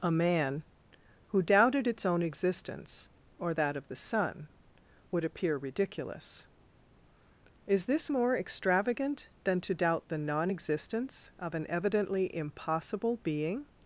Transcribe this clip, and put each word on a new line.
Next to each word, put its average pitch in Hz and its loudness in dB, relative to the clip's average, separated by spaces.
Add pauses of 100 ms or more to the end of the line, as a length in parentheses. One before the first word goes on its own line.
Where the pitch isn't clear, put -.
A 175 2
man, 160 2 (640)
who 196 2
doubted 214 6
its 233 -2
own 175 4
existence, - -2 (300)
or 170 0
that 143 2
of 139 -6
the 131 -8
sun, 151 -2 (600)
would 170 0
appear 160 0
ridiculous. 139 -4 (1200)
Is 196 2
this 302 0
more 254 2
extravagant 220 0 (140)
than 185 2
to 196 -4
doubt 165 0
the 160 -4
non 151 0
existence 202 -4
of 170 -6
an 160 -2
evidently 190 0
impossible 160 -2
being? 165 -2 (180)